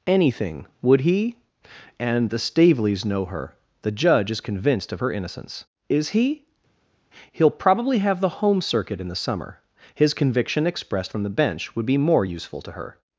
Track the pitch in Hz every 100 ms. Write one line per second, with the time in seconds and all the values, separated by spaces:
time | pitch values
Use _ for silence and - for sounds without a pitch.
0 | - 190 156 - 95 73 - _ 120 131
1 | 147 190 226 - _ _ - - - _
2 | 120 120 113 113 - - 170 131 107 98
3 | 104 101 90 87 67 _ _ _ 110 107
4 | 170 135 101 110 - 98 120 113 - 87
5 | 123 98 90 - - - - _ _ 147
6 | 151 214 262 302 _ _ _ _ _ _
7 | _ - - - 160 - 196 196 247 247
8 | 202 185 185 - 208 196 - 117 95 92
9 | 90 85 - 98 - - _ _ - -
10 | 151 - 139 120 117 151 165 175 - 98
11 | 92 107 101 104 139 80 - - 113 139
12 | 151 156 95 85 - 73 - 95 - -
13 | _